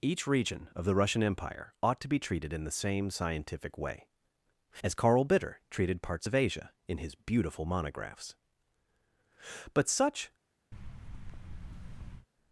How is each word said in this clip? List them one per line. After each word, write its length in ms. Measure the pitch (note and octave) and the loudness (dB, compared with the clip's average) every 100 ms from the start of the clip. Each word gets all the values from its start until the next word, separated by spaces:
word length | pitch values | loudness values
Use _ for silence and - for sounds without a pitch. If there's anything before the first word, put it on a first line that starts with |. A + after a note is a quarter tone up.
Each 220 | C3 F3+ | 0 0
region 440 | - C#3 G#2+ - D2+ | 2 2 2 -4 -8
of 100 | - | -2
the 100 | F2+ | 4
Russian 260 | F#2+ G2+ A#2 | 4 6 4
Empire 540 | G#2 F#2+ D#2+ - - _ | 4 2 -4 -8 -14 _
ought 180 | A2 B2+ | 2 2
to 60 | C3+ | 0
be 100 | D3 | 0
treated 340 | - E2+ D2+ | 2 -2 0
in 100 | D#2 | -4
the 80 | D#2 | -4
same 400 | - G2+ G2 G2 | -2 0 0 0
scientific 680 | - E2+ D#2+ - D#2+ - - | -2 -2 -2 -4 -8 -8 -6
way, 300 | C#2+ - - _ _ _ _ _ _ - | -6 -6 -14 _ _ _ _ _ _ -4
as 120 | G2+ | -4
Karl 300 | - A#2 A#2+ | 4 6 6
Bitter 360 | C#3 F#3+ - - _ | 6 4 2 -10 _
treated 320 | - F2+ F2+ | 0 0 0
parts 260 | - E2+ | -2 -4
of 100 | G#2+ | 2
Asia 360 | C3 A#2+ D#2 - _ - | 2 2 -2 -12 _ -6
in 120 | D#2+ | -6
his 180 | D2+ - | -6 -10
beautiful 480 | - A#2 E2 - | 0 2 2 -2
monographs. 720 | D#2+ F2+ D2+ B1 G1+ - - - _ _ _ _ _ _ _ _ _ _ - - - | -2 0 -2 -6 -10 -12 -16 -16 _ _ _ _ _ _ _ _ _ _ -16 -14 0
But 160 | C#3+ C3+ | 2 2
such 420 | - C#4+ - - _ _ _ _ - - - - - - - - - - - - - - - - _ _ | 2 2 0 -12 _ _ _ _ -12 -10 -10 -10 -10 -10 -10 -12 -12 -12 -12 -12 -12 -12 -14 -20 _ _